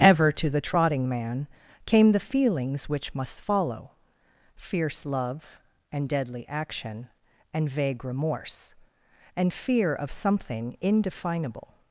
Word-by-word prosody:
Ever 165 -5 +9
to 155 +1 0
the 145 +1 +1
trotting 155 -7 +2
man 125 +2 -3 0.4
came 220 -1 +8
the 205 - +4
feelings 170 - 0
which 145 -1 -3
must 130 -2 -4
follow 200 -1 -1 0.7
fierce 160 -9 -3
love 135 +1 -5 0.3
and 145 -2 -3
deadly 125 -4 -3
action 125 -6 -6 0.5
and 155 -1 0
vague 135 -2 -2
remorse 140 +5 -4 0.6
and 180 0 +1
fear 225 - +1
of 145 0 -5
something 125 - +1
indefinable. 175 - -1
150 Hz, 120 wpm, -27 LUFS, 130-180 Hz, 0.7 s, Ever